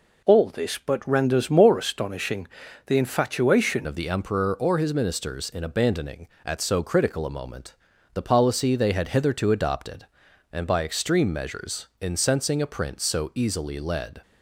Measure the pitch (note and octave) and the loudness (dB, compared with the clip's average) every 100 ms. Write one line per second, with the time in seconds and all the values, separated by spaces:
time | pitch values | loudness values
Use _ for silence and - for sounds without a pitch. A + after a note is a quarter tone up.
0 | _ _ - G#3+ D3 - E2+ - - C3+ | _ _ 6 6 6 -4 -6 -6 -2 -2
1 | - C3+ C3+ B2+ - D3+ A3 A#2 - - | 2 2 4 2 2 6 6 6 -2 -6
2 | G2+ F#2 - G2+ F#2 - - - - C3+ | -6 -4 -6 -6 -8 -16 -20 -20 0 0
3 | B2+ - C3+ - B2+ A3 G#3+ - D2+ D#2 | 2 0 -2 0 4 4 2 -4 -4 -6
4 | E2 F#2 - G2 G2 F#2+ D3 E3+ D#3 D3 | -2 -2 0 0 0 0 0 0 0 0
5 | G#2 - - C2+ - F#2 E2 A2 A#2+ E2+ | -2 -2 -6 -8 -8 -8 -4 2 2 2
6 | C#2+ - E2+ _ - D#2+ - F2 E2+ F3+ | -6 -12 -18 _ -8 -6 0 0 2 2
7 | D3 - D2 C#2+ B1+ B1+ - _ _ _ | 2 -2 -6 -6 -10 -14 -18 _ _ _
8 | _ - - B2 B2 - C3 B2+ G#2+ F#2 | _ -8 2 4 4 2 0 2 2 0
9 | E2+ C3 C#3+ B2+ G#2 G#2+ D2 C2+ - - | 0 0 0 0 0 2 0 -4 -8 -16
10 | - _ _ _ _ E2+ E2+ F2+ D#2+ - | -20 _ _ _ _ -8 0 0 0 -4
11 | - F3+ B2 D2 C2+ - - - - _ | 0 2 2 0 -6 -10 -10 -12 -12 _
12 | F#2 F2 - C#3 - D3 D3 - D#2 B1 | -4 0 0 0 0 -2 -4 -4 -6 -4
13 | - E2+ D#2 - A#2 E2+ D2 C#2+ D2+ E2 | -4 -2 -4 -2 -2 -2 -6 -6 -4 -4
14 | A#1+ - _ _ | -6 -14 _ _